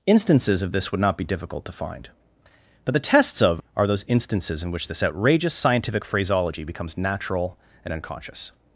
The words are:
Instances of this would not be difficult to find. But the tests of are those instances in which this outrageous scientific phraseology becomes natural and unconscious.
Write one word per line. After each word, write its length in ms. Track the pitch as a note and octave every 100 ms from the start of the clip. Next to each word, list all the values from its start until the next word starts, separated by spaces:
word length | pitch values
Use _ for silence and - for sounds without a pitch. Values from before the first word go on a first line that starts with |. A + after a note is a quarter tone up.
| -
Instances 560 | G#3+ - C#3+ - F#2+
of 80 | F#2
this 200 | F#2+ -
would 100 | F#2
not 160 | G2 -
be 60 |
difficult 400 | F2+ F#2 E2 D2+
to 60 | -
find. 380 | - E2 C#2+ - _ _ _ _ _ _ _
But 80 | -
the 60 | C#3+
tests 420 | - C#4+ - -
of 200 | G2 E2 _ -
are 80 |
those 200 | G2+ G#2 -
instances 560 | A#2+ - G#2 - D#2+
in 80 | F2
which 160 | E2+ -
this 160 | -
outrageous 500 | F2+ D#2 A#2 D#3+ E3+
scientific 500 | - C3+ B2 - G#2+
phraseology 600 | - G2+ F#2+ F#2+ F2 D#2+
becomes 340 | D#2 - E2+ -
natural 600 | F#2+ G2 - F#2 F2+ - _ _
and 80 | -
unconscious. 580 | D#2+ - - - - - _ _